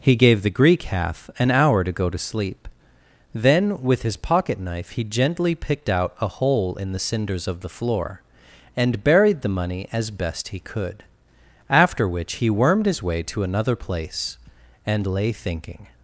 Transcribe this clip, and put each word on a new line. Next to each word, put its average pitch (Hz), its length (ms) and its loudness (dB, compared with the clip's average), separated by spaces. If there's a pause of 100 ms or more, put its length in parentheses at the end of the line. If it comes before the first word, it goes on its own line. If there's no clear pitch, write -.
He 131 120 6
gave 117 260 6
the 104 80 2
Greek 151 340 4
half 85 540 -4
an 123 140 2
hour 127 320 4
to 90 80 -2
go 90 180 -2
to 90 80 -6
sleep, - 500 -6 (680)
then 156 480 2
with 127 180 2
his 110 160 -4
pocket 165 420 0
knife 87 300 -6
he 120 140 -6
gently 147 500 0
picked - 360 -4
out 90 300 0
a 107 80 -2
hole 107 520 0
in 95 120 -6
the 92 80 -4
cinders 98 460 -4
of 87 140 -6
the - 80 -10
floor 101 540 -4 (560)
and 123 260 0
buried 180 380 4
the 101 120 0
money 90 380 -4
as 113 180 -4
best 90 380 -6
he 95 120 -10
could. 95 440 -8 (640)
After 143 400 4
which 87 280 -4
he 117 120 0
wormed 143 380 2
his 185 160 -2
way 85 220 -2
to 101 200 -4
another 107 320 -2
place, - 600 -8 (480)
and 107 200 0
lay 98 280 0
thinking. 87 560 -10 (140)